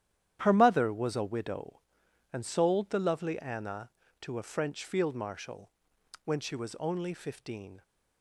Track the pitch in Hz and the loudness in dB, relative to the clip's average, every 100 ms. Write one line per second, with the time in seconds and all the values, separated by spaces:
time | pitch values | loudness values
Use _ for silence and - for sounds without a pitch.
0 | _ _ _ _ 208 202 240 170 117 107 | _ _ _ _ 4 8 8 8 2 2
1 | 123 110 101 117 107 98 50 _ _ _ | -2 0 -2 -2 -4 -6 -8 _ _ _
2 | _ _ _ 127 113 - 170 190 202 196 | _ _ _ -8 -2 4 4 4 0 0
3 | 185 165 165 160 135 113 104 101 120 _ | 0 0 -2 -4 -6 -6 -6 -8 -10 _
4 | _ _ - 120 - - 151 143 - 185 | _ _ -8 -8 -4 -2 -2 -4 -4 0
5 | 165 123 104 98 - 104 - _ _ _ | 0 -2 -6 -8 -12 -14 -16 _ _ _
6 | _ - - 151 - 127 113 - 156 180 | _ -12 -4 -2 -2 -6 -6 -6 -4 -4
7 | 175 170 151 - - 110 95 95 _ _ | -6 -6 -8 -10 -10 -10 -12 -18 _ _
8 | _ _ | _ _